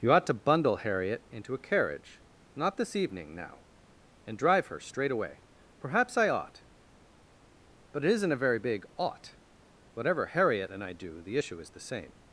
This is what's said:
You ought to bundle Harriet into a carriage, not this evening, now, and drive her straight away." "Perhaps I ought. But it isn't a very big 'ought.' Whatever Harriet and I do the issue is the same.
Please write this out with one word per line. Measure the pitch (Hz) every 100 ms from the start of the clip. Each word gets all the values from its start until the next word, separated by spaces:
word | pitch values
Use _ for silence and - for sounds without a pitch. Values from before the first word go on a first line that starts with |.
You | 113
ought | 170
to | -
bundle | 113 139 160 143
Harriet | 101 110 95 92 113 -
into | 117 104
a | 131
carriage, | - 202 98 71 - - - - -
not | 135 170 -
this | 233
evening, | 208 180 92 76
now, | 82 87 - - - - - - -
and | - 107
drive | 147 190 -
her | 76
straight | - - 139
away." | 120 85 69 - - - -
"Perhaps | 135 196 247 247
I | 214
ought. | 117 - - - - - - - - - - - - - - -
But | 147
it | 156
isn't | 226 190
a | 135
very | 131 113
big | 120 104 - -
'ought.' | 180 - - - - - - - -
Whatever | - 131 170
Harriet | 104 165 185 107 95
and | 95
I | 95
do | 85 90 80
the | 87 131
issue | - 85
is | 78
the | -
same. | - 123 76 - -